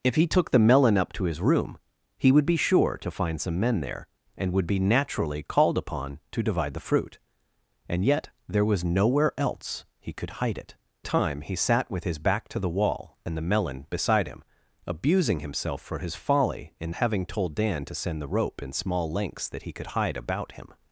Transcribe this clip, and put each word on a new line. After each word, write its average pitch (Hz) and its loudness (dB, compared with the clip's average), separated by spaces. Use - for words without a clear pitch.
If 127 0
he 151 6
took 170 2
the 131 6
melon 113 8
up 92 0
to 95 -2
his 80 -2
room 117 2
he 131 6
would 147 6
be 170 2
sure 120 2
to - -4
find 82 -2
some 87 -2
men 113 2
there, 55 -6
and 92 -2
would 92 2
be 98 2
naturally 95 2
called 156 2
upon 71 -4
to 113 -2
divide 82 -2
the - -8
fruit; - -2
and 87 0
yet 139 0
there 104 2
was 101 0
nowhere 107 2
else - -6
he - -8
could - -8
hide 117 -2
it. - -14
Time 80 0
he 90 -6
sat 120 0
with 90 -4
his 82 -4
back 95 -2
to - -6
the 92 0
wall 90 -2
and 82 -2
the 80 -2
melon 76 -2
beside 101 0
him, - -14
abusing 123 2
himself 73 -6
for - -8
his 80 -6
folly 113 -2
in 82 -6
having 107 0
told 85 -4
Dan 95 -2
to - -12
send 80 -4
the 71 -6
rope 107 -2
in 67 -8
small 87 -4
lengths 92 -6
that - -10
he 85 -8
could - -8
hide 90 -2
about 90 -6
him. - -16